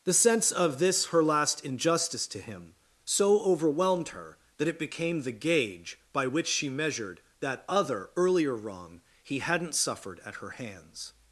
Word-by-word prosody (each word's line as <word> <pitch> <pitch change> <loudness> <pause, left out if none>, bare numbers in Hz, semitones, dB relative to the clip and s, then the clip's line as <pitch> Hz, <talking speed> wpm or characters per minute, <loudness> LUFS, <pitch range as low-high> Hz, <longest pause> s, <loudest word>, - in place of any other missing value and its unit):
The 185 - 0
sense 230 +4 +6
of 165 -7 0
this 185 +1 +3
her 165 -1 +3
last 150 -1 +2
injustice 165 +5 0
to - - -10
him 90 -8 -16 0.3
so 205 +1 +4
overwhelmed 175 -1 +1
her 80 -2 -16 0.2
that 150 - -1
it 165 -1 -3
became 165 +1 -4
the 130 -2 -6
gauge 105 - -2
by 140 -2 -1
which 160 +6 -2
she 150 -3 +1
measured 130 - -5 0.2
that - - -5
other 200 +2 -1
earlier 175 -7 +2
wrong 90 -6 -13 0.2
he 140 -2 -5
hadn't 170 +1 -2
suffered - - -1
at - - -13
her - - -12
hands. - - -13
155 Hz, 165 wpm, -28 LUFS, 130-175 Hz, 0.3 s, sense